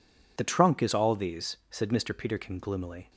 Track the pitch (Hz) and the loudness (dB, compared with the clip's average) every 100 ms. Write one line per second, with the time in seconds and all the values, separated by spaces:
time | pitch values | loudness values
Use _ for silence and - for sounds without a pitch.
0 | _ _ _ - - - 180 139 113 104 | _ _ _ -6 -4 6 6 6 2 4
1 | 110 107 92 82 - - _ - 107 117 | 2 2 -2 -6 -10 -12 _ -6 0 0
2 | - - 113 107 - 92 101 95 90 87 | 0 -6 -4 -6 -6 -8 -4 -4 -6 -10
3 | 90 | -16